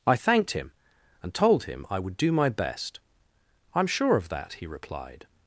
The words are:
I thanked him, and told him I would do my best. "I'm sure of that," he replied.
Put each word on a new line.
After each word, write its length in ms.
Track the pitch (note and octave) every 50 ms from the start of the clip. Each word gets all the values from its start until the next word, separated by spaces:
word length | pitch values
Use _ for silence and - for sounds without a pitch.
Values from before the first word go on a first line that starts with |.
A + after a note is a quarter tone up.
| _
I 100 | B2
thanked 380 | B2+ A2+ - A3 A#3+ A3+ G#3 -
him, 220 | - F2+ C2+ C#2+ _ _ _ _ _ _ _ _ _ _
and 100 | - F#2
told 320 | - - G3+ A#3 G#3+ D3+ -
him 220 | - B1+ C2 - -
I 80 | G2 F#2+
would 180 | F#2 F#2+ F#2+
do 160 | - D3+ E3
my 160 | E3 D#3 D3 C3+
best. 520 | G#2+ - F2+ C2 B1 - - - - - _ _ _ _ _ _ _ _ _ _ _ _ _ _ -
"I'm 120 | F3 F#3+
sure 300 | F3 - - C#4 C#4 G3+
of 120 | A2+ F2 D#2+
that," 260 | D#2 C#2+ - - -
he 120 | - F2
replied. 600 | D#2+ D#2 C#2 - - D#2 C#2+ C2 B1+ C2 C2 - _ _ _ _